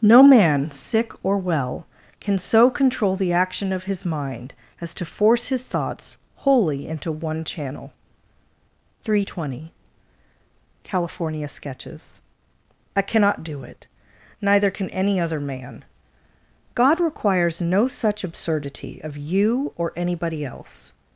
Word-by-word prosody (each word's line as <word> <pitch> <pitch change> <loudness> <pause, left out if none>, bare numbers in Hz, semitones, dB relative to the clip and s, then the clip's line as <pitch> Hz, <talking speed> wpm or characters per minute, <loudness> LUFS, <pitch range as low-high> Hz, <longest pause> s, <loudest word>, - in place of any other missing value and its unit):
No 235 +5 +10
man, 165 - +7
sick 220 +12 0
or 195 +2 +1
well, 160 -7 -2 0.3
can 200 -2 0
so 225 +7 +5
control 250 -8 +2
the 190 -2 0
action 185 +2 +1
of 185 -1 -3
his 195 -1 -4
mind 135 -6 -5 0.3
as 170 -1 -5
to 175 - -3
force 230 +8 +2
his 260 -2 0
thoughts 255 - -4 0.2
wholly 195 - +2
into 160 +1 -4
one 155 0 -4
channel. 145 -4 -7 1.1
Three 215 -2 +2
hundred 160 -7 -5
twenty - - -34 1.1
CALIFORNIA 165 -4 -3
SKETCHES. 140 -2 -9 0.8
I 200 - +3
cannot 205 -2 +2
do 150 -4 -8
it; - - -15 0.6
neither 200 0 +4
can 190 -1 -5
any 190 0 0
other 165 -3 -1
man. 130 -4 -8 0.9
God 275 +8 +4
requires 190 - +1
no 185 +7 +3
such 215 -5 -1
absurdity 155 -5 -4
of 150 -2 -8
you 205 - 0
or 170 -1 -3
anybody 170 -3 -3
else. - - -10
180 Hz, 130 wpm, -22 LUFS, 155-205 Hz, 1.1 s, No